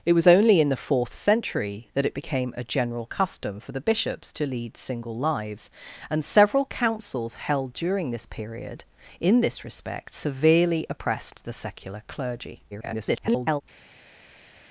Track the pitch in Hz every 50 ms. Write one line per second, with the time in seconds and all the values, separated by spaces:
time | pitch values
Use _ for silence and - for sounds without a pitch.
0 | _ 170 170 170 156 180 175 190 220 233 202 170 151 143 135 - - - 143 127
1 | 123 - - - - 208 214 233 220 - - 147 104 101 101 101 - _ _ 143
2 | 135 - _ - - - 147 131 127 127 - - 120 - - 139 123 120 117 120
3 | 113 _ - - 196 - - - - 110 98 104 - - 127 135 - 226 220 -
4 | - 123 90 80 - - - - 151 139 131 120 117 117 - - - - 123 117
5 | 113 117 113 117 135 160 151 113 107 107 104 - - - _ - - - - -
6 | - - 151 160 151 - - 214 208 202 - 277 277 _ - - 240 226 226 214
7 | - - - 123 113 117 - - - - 147 139 135 131 - - 165 175 196 202
8 | 175 131 120 113 - - - - 107 113 117 113 107 104 110 - - _ _ _
9 | - - - - - 180 226 247 202 - - - - - - - - 101 101 -
10 | _ - - - - 151 135 131 147 160 160 170 175 175 170 165 - - 131 _
11 | - 127 113 131 - - - - - 120 117 - - 104 - - - 98 98 107
12 | - - - - 135 123 123 120 - - - - _ _ 104 104 - - 113 110
13 | - - 123 - - - - 123 127 165 151 143 _ _ - - - - - -
14 | - - - - - - - - - - - - - -